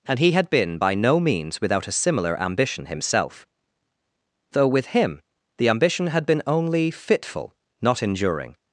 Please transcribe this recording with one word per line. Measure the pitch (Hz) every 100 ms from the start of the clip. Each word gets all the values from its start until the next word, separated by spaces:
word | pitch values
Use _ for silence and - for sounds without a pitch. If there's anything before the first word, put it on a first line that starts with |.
| -
And | 127
he | 175
had | 170 180
been | 139 87 82
by | 95
no | 98 113 165
means | 165 92 78 -
without | 98 98 -
a | -
similar | 180 139 85 85
ambition | 92 95 131 - 69
himself, | 78 - 110 71 - - _ _ _ _ _ _ _ _ _ _
though | 143 135
with | 135 -
him | 240 147 73 _ _ _ -
the | 117
ambition | 113 170 - 175
had | 160
been | 156 151 -
only | 160 165 165 165
fitful, | - - 208 - - 60 _ _ _
not | 117 123
enduring. | 104 95 98 78 62 - _